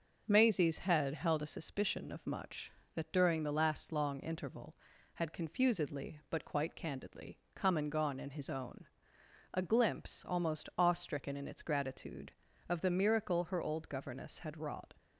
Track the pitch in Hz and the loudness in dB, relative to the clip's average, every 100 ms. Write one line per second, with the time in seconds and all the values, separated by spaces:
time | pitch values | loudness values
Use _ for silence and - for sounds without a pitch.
0 | _ _ - 208 226 202 165 165 185 160 | _ _ 4 8 8 6 2 2 2 4
1 | 139 135 170 160 151 - - - 202 - | 2 0 2 2 0 -4 -4 -2 -2 -2
2 | 143 - - 110 - - - - _ - | -6 -8 -6 -6 -6 -10 -12 -16 _ -8
3 | 156 185 180 160 151 151 156 151 - 151 | -2 4 4 4 0 2 2 0 -4 -2
4 | 147 139 175 165 139 156 - - - - | 0 -2 -4 -4 -6 -10 -12 -16 -20 -20
5 | _ - 165 - 165 - 254 202 147 139 | _ -6 -6 -4 -6 0 0 2 -2 -2
6 | - 151 _ 160 - 147 147 - 160 135 | -8 -12 _ -6 -2 -2 -2 -4 -6 -6
7 | - - - - _ - 190 170 147 156 | -8 -12 -12 -14 _ 0 2 2 0 0
8 | 151 131 139 143 135 135 123 - - _ | 0 -2 -6 -4 -2 -2 -6 -12 -20 _
9 | _ _ - - - - 185 233 214 139 | _ _ -20 -20 -4 -4 2 4 4 2
10 | - - - 180 170 156 - - 175 170 | -4 -4 0 0 2 -2 -4 4 4 4
11 | - 143 - 139 139 - - 143 135 - | -2 -4 -4 -6 -6 -8 0 0 0 -6
12 | - 123 - _ _ _ - 175 185 180 | -10 -10 -12 _ _ _ -4 0 2 4
13 | 202 220 - 175 175 180 - 156 - 139 | 4 2 2 0 0 -2 0 -2 -2 -6
14 | 143 127 143 - 160 156 151 - - - | -4 -8 -6 -4 -6 -6 -6 -6 -10 -20
15 | _ | _